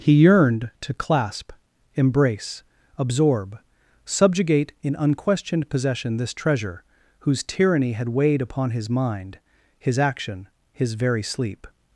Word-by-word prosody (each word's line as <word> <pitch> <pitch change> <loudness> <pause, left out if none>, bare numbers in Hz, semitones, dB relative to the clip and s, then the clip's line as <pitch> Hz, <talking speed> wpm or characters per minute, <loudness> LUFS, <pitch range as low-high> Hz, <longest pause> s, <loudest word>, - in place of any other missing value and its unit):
He 150 - +6
yearned 150 - +7
to - - -6
clasp, - - -2 0.4
embrace, 130 -5 +1 0.3
absorb, 125 -6 0 0.4
subjugate 175 -7 +3
in 140 -1 -3
unquestioned 155 +2 -1
possession 130 -4 -2
this 120 -2 -4
treasure, 115 - -2 0.4
whose 140 -4 0
tyranny 170 -10 +2
had 120 +1 -5
weighed 140 +3 +2
upon 130 +1 -4
his 115 -2 -5
mind, 110 -7 -3 0.4
his 130 0 -2
action, 120 -9 -2 0.3
his 130 -6 -3
very 120 -1 0
sleep. 110 -1 -6
130 Hz, 120 wpm, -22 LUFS, 115-150 Hz, 0.4 s, yearned